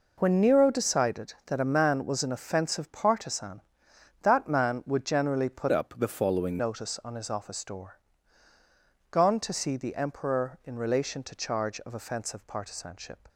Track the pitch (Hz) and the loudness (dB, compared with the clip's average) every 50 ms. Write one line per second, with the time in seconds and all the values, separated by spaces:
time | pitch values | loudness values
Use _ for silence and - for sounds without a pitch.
0 | _ _ _ - 190 185 185 185 202 233 269 277 277 277 269 254 220 - - 143 | _ _ _ 0 2 2 4 6 6 8 8 8 8 6 4 2 -2 0 2 2
1 | 127 117 104 110 107 - - _ _ - 147 131 131 135 139 156 160 151 143 135 | 2 2 0 -4 -10 -14 -16 _ _ -4 -2 0 2 2 4 4 4 4 2 0
2 | - 85 139 127 - 135 127 - - - - 160 165 156 - - 151 _ - - | 0 -2 -2 -2 -2 -4 -4 -6 -4 0 0 0 0 0 -4 -6 -8 _ -10 0
3 | - 208 226 220 - - - - - 98 92 104 _ _ _ _ _ _ _ - | 2 2 2 2 -2 -8 -8 -8 -8 -10 -14 -16 _ _ _ _ _ _ _ -20
4 | - _ _ _ - 196 240 262 - - 151 135 127 120 120 123 - 139 139 135 | -20 _ _ _ 4 4 4 4 2 2 2 2 4 2 0 -2 -2 -2 -2 -2
5 | 135 - 160 143 143 143 139 135 131 127 - - - 131 113 80 76 _ - 120 | 0 2 2 2 2 2 2 0 0 -2 -4 -4 0 0 2 0 0 _ -2 -2
6 | 120 110 - - 110 95 92 92 90 92 90 90 120 113 110 - 110 - - - | -2 -2 0 0 2 2 2 2 0 0 -2 -2 -2 -2 -4 -6 -8 -8 -10 -10
7 | - 120 120 117 107 - 113 104 - - 98 - - - 101 95 92 98 - _ | -10 -10 -10 -10 -6 -6 -6 -6 -6 -8 -12 -10 -10 -10 -10 -12 -12 -16 -20 _
8 | _ _ _ _ _ _ _ _ _ _ _ _ _ _ _ _ _ _ _ _ | _ _ _ _ _ _ _ _ _ _ _ _ _ _ _ _ _ _ _ _
9 | _ _ - 170 175 190 220 220 - - 185 - - 151 135 127 - 117 - - | _ _ 4 4 6 6 4 2 -2 -4 -6 -4 -2 -2 -4 -4 -4 -6 -4 -4
10 | 143 147 - - - 139 135 127 127 127 131 - _ 143 123 117 117 113 123 135 | -4 -6 -6 -6 -4 -2 0 0 -2 -4 -8 -16 _ -12 -8 -6 -2 0 0 0
11 | 139 - - 139 127 - - - - - 120 110 107 107 104 - - 120 117 110 | 0 -2 -8 -10 -12 -12 -10 -10 -6 -4 -2 -2 -2 -4 -6 -8 -12 -12 -12 -12
12 | - - 123 117 107 - - 104 _ - - 107 101 - - - - 87 87 - | -8 -6 -8 -6 -6 -8 -10 -10 _ -10 -10 -10 -10 -8 -14 -14 -12 -14 -14 -14
13 | - - - _ _ - _ | -14 -16 -16 _ _ -20 _